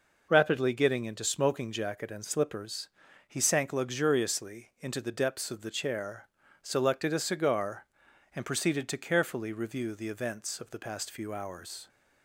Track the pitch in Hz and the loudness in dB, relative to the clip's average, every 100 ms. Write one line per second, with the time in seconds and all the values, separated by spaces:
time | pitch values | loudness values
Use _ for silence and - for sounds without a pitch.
0 | _ _ _ 156 151 135 127 123 139 127 | _ _ _ 6 8 4 2 4 4 4
1 | 113 107 113 - 139 139 117 110 104 101 | -4 -4 -4 2 2 2 -6 -2 -4 -4
2 | 117 107 104 151 147 107 110 - - _ | -8 -8 -4 0 0 -2 -8 -10 -10 _
3 | - - _ 139 - 156 135 135 127 123 | -20 -20 _ 0 4 4 2 -2 -2 2
4 | 151 135 110 - 101 110 - _ 139 131 | 4 4 4 -2 -6 -14 -18 _ -8 -4
5 | 117 113 131 - - 110 110 - 147 110 | -6 0 -2 0 -8 -6 -6 -4 -2 -2
6 | 101 113 - _ _ _ - 135 131 135 | -4 -8 -18 _ _ _ -2 4 4 4
7 | 160 156 - 175 156 113 101 107 - _ | 0 0 -2 0 2 2 0 -6 -16 _
8 | _ _ _ - - 131 175 143 131 139 | _ _ _ -8 -4 0 2 0 -2 -8
9 | - 170 165 127 110 110 113 131 113 104 | 2 2 2 -2 -4 -4 -4 -2 -4 -4
10 | 110 107 123 107 - - 117 110 117 104 | -6 -2 -4 -4 -8 -8 -10 -10 -8 -8
11 | - - 107 104 98 87 87 - - _ | -8 -8 -6 -6 -6 -10 -12 -14 -16 _
12 | _ _ | _ _